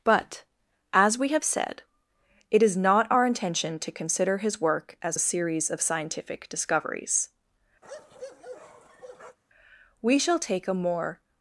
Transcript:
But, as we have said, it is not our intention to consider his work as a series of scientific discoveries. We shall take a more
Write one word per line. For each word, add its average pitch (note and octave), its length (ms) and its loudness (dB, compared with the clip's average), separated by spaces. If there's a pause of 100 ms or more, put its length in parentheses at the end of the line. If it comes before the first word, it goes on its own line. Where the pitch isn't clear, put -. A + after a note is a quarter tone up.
But, - 400 2 (500)
as G#3 240 6
we C4+ 120 0
have D4+ 160 0
said, - 400 -4 (680)
it G#3+ 120 6
is F#3+ 140 4
not G3 340 4
our B3 140 4
intention F3 540 -2
to - 120 -8
consider F#3 480 -2
his G#3 220 -2
work D#3 400 -2
as E3 160 -4
a - 100 -2
series E3 460 -2
of D#3+ 100 -6
scientific - 680 -6
discoveries. - 800 -2 (2750)
We B3+ 180 2
shall E4 220 2
take - 280 -4
a F#3+ 60 -2
more E3+ 460 -2 (220)